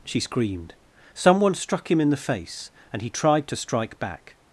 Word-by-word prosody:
She - - -3
screamed. 95 -8 -4 0.4
Someone 190 +1 +5
struck 180 +3 -4
him 170 - +5
in 150 -1 +3
the 145 - +3
face, 135 -10 -6 0.2
and 110 - -6
he 120 - -6
tried 150 +2 +2
to - - -5
strike 115 -4 -4
back. - - -10
145 Hz, 185 wpm, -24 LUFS, 110-170 Hz, 0.4 s, Someone